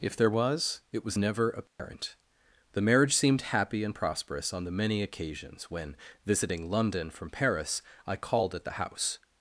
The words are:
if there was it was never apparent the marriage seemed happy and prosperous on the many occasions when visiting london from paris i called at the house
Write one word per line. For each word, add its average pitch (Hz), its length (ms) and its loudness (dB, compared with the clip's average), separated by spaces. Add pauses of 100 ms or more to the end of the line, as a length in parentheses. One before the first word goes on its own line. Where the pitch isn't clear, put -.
if - 160 -4
there 113 140 6
was 123 500 0 (100)
it 110 140 -4
was 101 140 0
never 107 320 2
apparent - 680 -10 (560)
the 104 80 -2
marriage 127 340 6
seemed 135 380 4
happy 107 320 2
and 101 100 -4
prosperous - 600 -4
on 90 100 -4
the 87 80 -4
many 104 320 2
occasions - 680 -8
when 78 260 -6 (280)
visiting 87 460 0
london 95 400 0
from - 200 -12
paris 95 520 -2 (240)
i 98 80 -2
called 98 400 0
at 87 100 -8
the - 140 -6
house - 400 -4 (240)